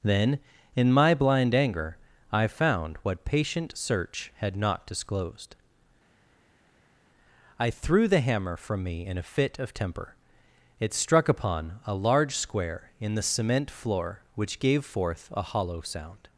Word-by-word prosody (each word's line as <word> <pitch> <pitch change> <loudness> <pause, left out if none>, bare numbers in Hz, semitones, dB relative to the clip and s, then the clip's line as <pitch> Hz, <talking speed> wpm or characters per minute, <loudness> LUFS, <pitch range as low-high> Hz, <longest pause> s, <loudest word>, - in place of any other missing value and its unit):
Then, 105 +7 +3 0.4
in 125 0 +5
my 150 +5 +8
blind 135 -5 +4
anger, 90 - +1 0.3
I 110 +1 +3
found 100 - 0
what 95 -2 -4
patient 150 +3 -1
search - - -3
had 100 -3 -3
not 105 0 -1
disclosed. 95 -4 -6 2.0
I 120 0 +2
threw 185 - +3
the 195 -6 +5
hammer 105 -9 -1
from 105 -3 -5
me 85 0 -7
in 90 -1 -6
a 90 - -4
fit 140 - -1
of 130 - -6
temper; 100 -6 -7 0.6
it 110 -1 -2
struck 160 +9 +5
upon 90 - -1
a 105 - -3
large 140 +8 +3
square 85 -6 -4
in 105 -1 -4
the 110 - -1
cement 125 +7 +1
floor - - -4
which 105 -1 -4
gave 140 +2 +3
forth 90 -10 -4
a - - -1
hollow 90 -5 -4
sound. - - -10
110 Hz, 145 wpm, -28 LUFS, 95-135 Hz, 2.0 s, my